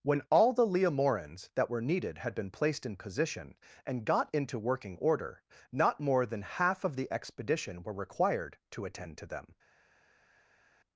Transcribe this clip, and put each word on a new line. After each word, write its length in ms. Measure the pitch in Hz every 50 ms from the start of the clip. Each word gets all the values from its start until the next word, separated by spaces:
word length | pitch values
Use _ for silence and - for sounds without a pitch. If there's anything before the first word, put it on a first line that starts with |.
| -
When 200 | 139 143 143 - _
all 200 | 151 170 214 247
the 140 | 240 247 233
leomorans 840 | 208 180 185 190 175 147 135 139 139 117 92 80 73 80 98 - - _
that 160 | 131 - -
were 120 | 120 117
needed 360 | 113 131 170 185 117 87 78
had 160 | - - 117 101
been 160 | 113 101 95
placed 380 | - - 151 156 147 - -
in 80 | 120 101
position 640 | - - 101 90 117 165 151 - 95 73 69 - _ _ - - - _
and 180 | - 131 120 110
got 300 | - 165 220 277 - -
into 240 | 151 143 - -
working 400 | 113 104 120 127 127 - 101 90
order, 460 | 82 - 156 160 - 85 58 53 - _ _ - - - _
not 300 | - 131 160 214 - -
more 240 | 147 143 135 127 127
than 160 | 110 113 104
half 420 | 101 - - - 180 180 190 - -
of 120 | 180 135
the 120 | 127 131 -
expedition 720 | - - - - _ - 113 110 151 165 - - 90 87 90
were 100 | 110 101
required 640 | 95 98 - - - 175 202 151 101 82 73 - _ _ _
to 140 | - - 101
attend 340 | 90 - - 87 82 78 -
to 80 | -
them. 260 | 82 78 71 - - - _ _ _ _ _ _ _ _ _ _ _ _ _ _ _ _ _ _ _ _ _ _ _ _ _ _ _ _